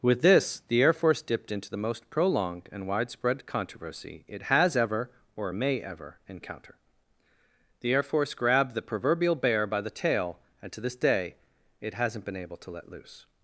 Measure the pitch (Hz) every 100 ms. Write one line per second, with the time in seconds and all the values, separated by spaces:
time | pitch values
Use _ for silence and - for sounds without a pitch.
0 | 123 123 165 185 - - _ 117 139 160
1 | 160 151 - 117 - 104 - 104 110 117
2 | _ - 190 135 90 87 - 101 95 101
3 | 120 - 123 131 - 117 95 - 82 -
4 | 82 82 - 101 101 139 175 127 113 110
5 | 123 _ _ - 98 92 135 131 - 82
6 | 73 - - 90 - 78 - - _ _
7 | _ _ _ _ _ _ _ _ 123 135
8 | 139 156 143 - 120 131 131 113 - 110
9 | 123 165 175 156 127 110 104 104 104 -
10 | 170 117 90 82 _ _ 95 - 120 123
11 | 147 107 90 - _ _ _ _ 107 95
12 | 120 107 98 92 87 85 - 85 - 87
13 | - - - _